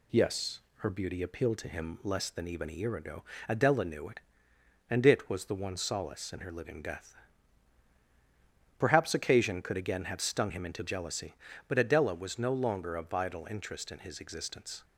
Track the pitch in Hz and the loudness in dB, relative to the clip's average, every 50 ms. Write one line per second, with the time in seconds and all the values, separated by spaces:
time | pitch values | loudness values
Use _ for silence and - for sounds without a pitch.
0 | _ _ - 117 95 - - - - - - - _ _ _ - - 107 95 101 | _ _ 4 4 4 4 2 -4 -6 -6 -10 -12 _ _ _ -4 -4 -4 -2 -2
1 | 95 90 90 90 90 85 - - 131 120 113 - - 78 - 85 80 82 85 - | -4 -4 -2 -4 -4 -6 -2 0 0 0 0 -2 -6 -8 -6 -6 -6 -6 -8 -8
2 | - 104 98 92 - - _ - 87 87 85 80 80 78 78 80 101 120 110 82 | -4 -4 -2 -2 -4 -6 _ -8 -6 -6 -6 -6 -6 -8 -6 -4 -4 -4 -4 -6
3 | 78 80 78 85 - - - - - - 113 110 127 139 143 120 92 85 76 76 | -8 -10 -12 -12 -12 -14 -14 -12 -4 -4 2 4 4 4 4 4 0 -2 -4 -8
4 | 73 90 110 - _ _ _ _ _ _ _ _ _ _ _ _ _ _ 117 123 | -10 -10 -12 -16 _ _ _ _ _ _ _ _ _ _ _ _ _ _ 0 8
5 | 120 143 123 - - - 98 92 - - 107 95 98 95 92 87 - - 110 101 | 8 8 8 8 4 -4 -4 -4 -2 -4 -4 -4 -4 -6 -4 -4 -4 -2 -2 -2
6 | 90 73 73 - - - - 78 - 92 85 85 80 - 76 78 76 82 76 - | -4 -6 -8 -10 -10 -10 -10 -10 -10 -8 -8 -8 -10 -10 -12 -8 -8 -8 -8 -8
7 | - - - - - _ _ _ _ _ _ _ _ _ _ _ _ _ _ _ | -12 -20 -20 -20 -20 _ _ _ _ _ _ _ _ _ _ _ _ _ _ _
8 | _ _ _ _ _ _ _ _ _ _ _ _ _ _ _ _ - 123 156 165 | _ _ _ _ _ _ _ _ _ _ _ _ _ _ _ _ 6 8 8 8
9 | 160 - - - - - 135 123 110 - 92 90 - - 101 95 92 104 95 92 | 6 6 0 0 6 8 8 8 8 6 -2 -4 -4 -4 -4 -2 -2 -2 -2 -2
10 | 95 92 95 92 - - - - 113 101 85 87 90 85 85 - 90 - 101 92 | -4 -6 -4 -2 -4 -2 0 0 0 0 -2 -4 -6 -6 -6 -6 -6 -4 -4 -6
11 | 87 78 - - 80 80 - _ - - - - - _ 143 127 120 107 139 156 | -6 -6 -6 -8 -8 -10 -16 _ -20 -18 -18 -18 -6 _ 2 2 4 6 6 6
12 | 151 104 90 85 92 90 - - 120 127 135 131 127 120 101 95 87 87 85 85 | 6 4 0 -4 -6 -8 -4 -2 0 0 0 2 2 0 0 0 -2 -4 -4 -4
13 | 82 85 95 92 92 90 87 85 80 82 107 104 - - - 78 - - - - | -4 -2 -2 -2 0 -2 -4 -8 -8 -8 -8 -8 -6 -8 -8 -10 -10 -12 -12 -12
14 | - - 73 - - - 82 80 - - - - - - - - - _ _ | -12 -12 -12 -12 -12 -10 -10 -8 -8 -8 -10 -12 -12 -12 -14 -14 -16 _ _